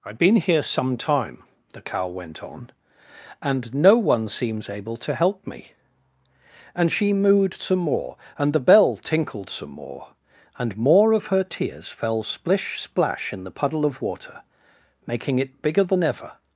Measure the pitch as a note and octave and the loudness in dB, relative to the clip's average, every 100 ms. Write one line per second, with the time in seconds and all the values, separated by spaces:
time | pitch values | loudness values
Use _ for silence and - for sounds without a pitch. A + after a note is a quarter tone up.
0 | - A2+ F3 A3 E3+ D#3+ - - B2+ B2 | -14 2 4 4 4 0 2 -2 -2 -2
1 | - C#3+ F2+ B1 _ _ _ A2 - G2+ | 0 0 0 -10 _ _ _ -16 -8 -4
2 | F#2 F2+ E2+ D#2 F2+ D#2 A#2+ _ _ _ | -4 -6 -10 -12 -12 -12 -16 _ _ _
3 | _ - - - C#3+ C3+ A#2+ C3+ F3 A#3 | _ -20 -20 -8 -2 -2 -2 4 6 6
4 | F#3 A#2 A2 - A#2 A2 G#2+ G2+ G2+ A#2 | 4 0 0 -4 -4 -4 -6 -10 -8 -8
5 | - C3+ F#3 G3+ - C2 - _ _ _ | -6 0 0 0 -12 -12 -16 _ _ _
6 | _ _ _ _ _ - - - E3+ - | _ _ _ _ _ -20 -12 -2 0 2
7 | G3+ G3 G3+ G3+ F#3+ - - F#3 E3+ A2+ | 0 2 4 4 2 -4 -2 0 0 -2
8 | B1+ - - - C#3+ D3 B2+ G#3+ D#3+ G#2 | -4 -12 -20 -2 0 2 6 6 6 0
9 | - D#3+ D3 G#2+ F#2+ - D2 C#2+ C#2 C2+ | -2 -2 -2 -6 -10 -10 -10 -10 -12 -12
10 | - _ _ _ _ - A#2+ G2 B2 F3+ | -16 _ _ _ _ -6 -6 0 4 6
11 | A3 A3 - F#3+ F#3+ - D3+ - - - | 6 2 0 -2 -2 -4 -6 -6 -14 -6
12 | A2+ A2+ G#2+ - - G3 - - - - | -2 -2 -4 -8 -2 -2 -2 -10 -6 -2
13 | C#3+ C#2+ - F#2+ F#2 - C#3+ D#3 D3 B2+ | -2 -2 -8 -8 -10 -4 -2 0 -2 -2
14 | G#2+ F2 - - _ _ _ _ _ _ | -6 -6 -12 -20 _ _ _ _ _ _
15 | - A#2+ - B2+ C3+ _ D#3 F3 F#3 F#3 | -8 -6 -2 -2 -4 _ 0 0 2 2
16 | E3 - - - _ | 0 -2 -12 -18 _